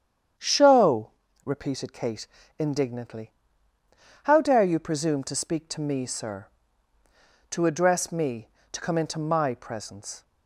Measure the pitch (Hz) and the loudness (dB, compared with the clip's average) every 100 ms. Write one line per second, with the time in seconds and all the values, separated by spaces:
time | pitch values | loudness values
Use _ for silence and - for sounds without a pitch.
0 | _ _ _ _ - - 285 254 185 113 | _ _ _ _ -4 6 8 8 6 4
1 | 113 _ _ _ - 139 143 135 - - | -4 _ _ _ -8 -6 -6 -6 -10 -6
2 | 123 107 - _ _ _ 151 143 131 120 | -6 -6 -14 _ _ _ -4 -2 -2 -4
3 | 120 110 110 _ _ _ _ _ _ _ | -12 -14 -16 _ _ _ _ _ _ _
4 | _ _ - 311 294 254 190 160 - 151 | _ _ 2 4 6 4 4 0 -2 -4
5 | 160 143 131 139 - 160 _ - 147 135 | -2 -2 -4 -8 -4 -6 _ -8 -4 -4
6 | 127 - 117 98 101 _ _ _ _ _ | -6 -8 -8 -10 -14 _ _ _ _ _
7 | _ _ _ _ _ - 170 151 180 175 | _ _ _ _ _ -2 0 2 2 2
8 | - 165 147 117 110 _ _ - - 165 | -2 -4 -4 -4 -14 _ _ -10 -2 -2
9 | 156 160 156 165 147 120 - 110 - 101 | -2 -4 -2 0 0 -4 -10 -12 -12 -16
10 | - - _ _ | -16 -18 _ _